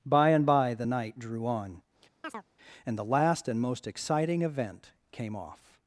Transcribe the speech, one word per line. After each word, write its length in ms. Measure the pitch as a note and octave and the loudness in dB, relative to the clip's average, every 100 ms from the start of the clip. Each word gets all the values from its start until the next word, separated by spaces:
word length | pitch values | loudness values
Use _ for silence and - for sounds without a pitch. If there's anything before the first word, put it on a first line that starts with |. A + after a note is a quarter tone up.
By 240 | C3+ C#3+ D3+ | 4 4 6
and 180 | D#3 D3 | 6 6
by 260 | C#3 B2+ | 4 2
the 140 | A2+ | -2
night 340 | A#2+ B2+ A2 B2 | -2 -2 -4 -8
drew 300 | A2+ A2+ A#2 | -8 -4 -2
on, 340 | A#2 G2 E2+ _ _ _ _ D#4 A3+ - _ - - - | -2 -4 -12 _ _ _ _ -14 -14 -16 _ -20 -12 -6
and 120 | A2 | -6
the 60 | |
last 460 | G#2+ C3+ D#3+ E3 - | 0 4 4 2 -2
and 100 | A2+ | -2
most 260 | B2 A#2+ - | -2 -4 -8
exciting 560 | - - D#3 D#3+ E3+ | -10 -2 0 0 0
event 500 | E3 C#3 A2 F2 - _ _ | -2 -2 -6 -8 -20 _ _
came 240 | - A2 G#2+ | -10 -8 -8
off. 380 | D#2 - _ _ | -12 -16 _ _